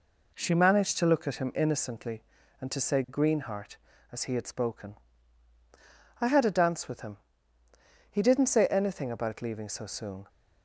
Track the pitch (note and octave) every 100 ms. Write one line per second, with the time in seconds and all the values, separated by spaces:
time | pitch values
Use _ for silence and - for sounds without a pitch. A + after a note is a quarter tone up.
0 | _ _ _ - - E3+ F#3 G#3 G3 -
1 | E3+ D#3+ - - C3 - D#3 D3 - A2+
2 | A#2+ A2 _ _ _ _ C3+ C#3 - C#3
3 | C3 C3 D3+ D#3 C3+ G#2 G2+ - _ _
4 | _ A#2+ - B2 - - A#2+ - G2+ G#2
5 | _ _ _ _ _ _ _ - - -
6 | _ _ A#3+ C#4+ A#3+ F3+ E3+ E3+ - B2
7 | A2 G#2 _ _ _ _ _ _ _ _
8 | _ - G#3 C4 B3+ A#3 G3+ F#3+ G3+ -
9 | C3 A#2 A2+ A2 A#2 G#2+ G#2 - G#2+ -
10 | G#2+ F#2+ G2+ _ _ _